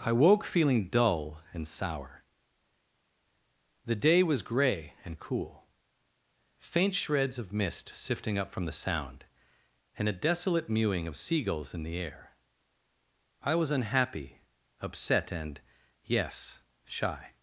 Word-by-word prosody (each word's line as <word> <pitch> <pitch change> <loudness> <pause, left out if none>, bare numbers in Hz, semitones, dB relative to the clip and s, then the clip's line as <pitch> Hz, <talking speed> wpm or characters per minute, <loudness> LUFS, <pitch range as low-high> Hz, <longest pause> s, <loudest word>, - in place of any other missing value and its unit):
I 115 - +1
woke 180 - +7
feeling 135 - +3
dull 80 -10 +1
and 80 -3 -6
sour. 80 -5 -5 1.6
The 115 - 0
day 160 - +6
was 150 - +1
gray 115 - +1
and 85 -2 -10
cool: - - -6 0.9
faint 190 +3 +1
shreds 135 -6 +1
of 105 -6 -7
mist 105 -4 -2
sifting 100 -2 -2
up 95 - -4
from 90 - -4
the 80 - -4
Sound 75 -5 -3 0.7
and 105 - 0
a - - +2
desolate 170 - +1
mewing 105 -6 +1
of 80 -4 -7
seagulls 100 - -1
in 80 -2 -5
the 85 +2 -5
air. 90 -4 -8 1.1
I 150 +4 +1
was 165 -3 +2
unhappy, 130 - 0 0.4
upset, - - 0
and 75 -3 -6 0.5
yes - - -1 0.2
shy. - - -4
105 Hz, 125 wpm, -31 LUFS, -, 1.6 s, woke